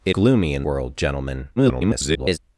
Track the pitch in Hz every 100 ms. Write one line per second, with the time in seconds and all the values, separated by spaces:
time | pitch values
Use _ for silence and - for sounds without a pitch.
0 | 95 90 113 127 82 69 73 69 64 64
1 | 73 69 67 65 67 - 135 64 90 -
2 | 69 78 67 85 _